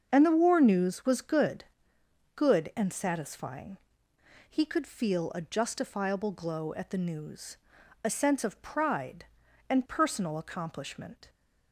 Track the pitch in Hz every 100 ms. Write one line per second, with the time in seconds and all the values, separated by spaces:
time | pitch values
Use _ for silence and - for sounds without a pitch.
0 | _ 269 320 320 349 349 247 180 180 -
1 | - 254 - 311 185 - - _ _ _
2 | _ _ _ - 294 185 156 - 190 -
3 | 190 170 143 - 127 131 - 190 _ _
4 | _ _ _ - _ - 302 339 277 -
5 | 220 180 165 175 160 214 233 - 254 202
6 | 196 196 208 170 170 160 156 - 185 190
7 | 175 156 151 - - - _ _ - _
8 | 220 - 285 277 208 - - 294 311 156
9 | 131 - - _ _ _ _ 262 247 -
10 | 320 - 175 156 - - 165 - 139 -
11 | - - - _ _ _ _